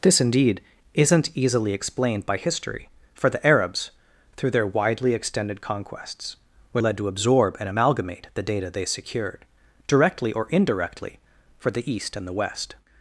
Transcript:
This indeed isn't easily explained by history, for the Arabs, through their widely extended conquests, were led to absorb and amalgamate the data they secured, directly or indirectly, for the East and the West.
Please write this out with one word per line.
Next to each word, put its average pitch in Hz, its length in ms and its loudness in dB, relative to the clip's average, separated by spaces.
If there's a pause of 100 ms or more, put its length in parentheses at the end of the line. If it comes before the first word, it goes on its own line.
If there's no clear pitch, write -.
This 190 180 6
indeed 123 420 4 (320)
isn't 151 420 4
easily 117 380 0
explained 107 520 -4
by 101 120 -2
history, - 520 -6 (240)
for - 160 0
the - 160 -4
Arabs, 107 460 2 (440)
through 131 160 -2
their 113 140 2
widely 110 480 0
extended 104 480 -4
conquests, - 760 -10 (360)
were 120 80 0
led 110 180 2
to 104 120 -2
absorb 101 500 2
and 98 100 -6
amalgamate 107 680 0
the - 80 -4
data 98 260 -2
they 92 160 -6
secured, - 600 -6 (420)
directly 139 460 2
or 110 180 -2
indirectly, 117 680 0 (400)
for 123 120 -2
the 120 200 -4
East - 240 -6
and 95 120 -10
the 90 60 -8
West. - 420 -6 (260)